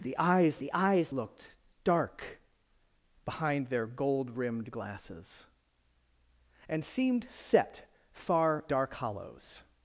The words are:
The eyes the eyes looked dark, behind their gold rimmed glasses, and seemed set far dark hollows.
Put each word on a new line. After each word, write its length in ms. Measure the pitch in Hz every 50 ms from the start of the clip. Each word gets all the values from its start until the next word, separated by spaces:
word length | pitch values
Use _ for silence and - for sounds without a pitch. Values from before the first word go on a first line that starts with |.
The 160 | - 131 131
eyes 460 | - 165 175 180 185 175 156 143
the 140 | - 131 143
eyes 420 | - 175 190 196 196 180 160 -
looked 420 | 135 131 110 - - - - - - _ _ _ _ _ _
dark, 560 | 185 175 170 135 98 - - - - - - _ _ _ _ _ _ _ _ _ _ _ _ _ _ _ _ _
behind 440 | - - - 160 151 143 143 131 120
their 180 | 127 120 113
gold 500 | 113 123 127 139 139 139 135 135 123 113
rimmed 320 | 123 123 120 117 117 110 110
glasses, 800 | - 117 101 101 101 92 - - 92 82 85 - - - - _ _ _ _ _ _ _ _ _ _ _ _ _ _ _ _ _ _ _ _ _ _ _ -
and 160 | - 160 160
seemed 440 | 151 - - 254 262 254 247 240 - -
set 580 | - - - - - 202 - - - - - _ _ _ _ _
far 540 | _ - - - 180 165 165 160 151 151 151
dark 280 | - 143 131 135 - -
hollows. 680 | - 131 113 101 95 90 85 - 64 - - - - - _ _ _